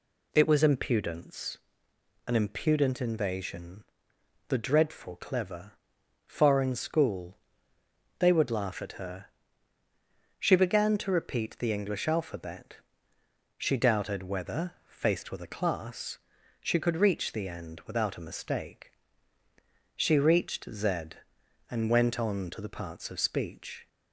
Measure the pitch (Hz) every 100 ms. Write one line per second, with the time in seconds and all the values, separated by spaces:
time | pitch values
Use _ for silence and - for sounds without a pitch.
0 | _ _ _ 151 151 147 151 139 - 113
1 | 95 82 85 - - - _ _ _ _
2 | _ _ - 120 104 - - 151 135 127
3 | 120 110 98 95 95 92 87 98 - _
4 | _ _ _ _ _ 127 110 147 156 -
5 | - 87 - 127 95 87 101 _ _ _
6 | _ _ _ - 147 139 131 123 - 160
7 | 131 92 87 - _ _ _ _ _ _
8 | _ _ 175 170 147 110 98 - 98 -
9 | 92 92 - _ _ _ _ _ _ _
10 | _ _ _ _ - 180 185 208 214 208
11 | - 185 - 120 110 - 120 104 101 104
12 | - 165 - - 87 90 - - _ _
13 | _ _ _ _ _ _ - 127 123 107
14 | 101 98 92 98 87 113 175 _ _ -
15 | 113 92 - 92 87 - 175 95 117 -
16 | - - _ _ _ _ - 165 175 165
17 | 202 165 - 110 95 85 82 80 - 110
18 | 107 - 82 - - 127 82 - - _
19 | _ _ _ _ _ _ _ _ _ -
20 | - 147 147 170 - - - 110 104 90
21 | 80 - _ _ _ _ _ 117 110 120
22 | 120 113 113 101 92 - 101 - 90 87
23 | - 90 - 143 101 - - - - _
24 | _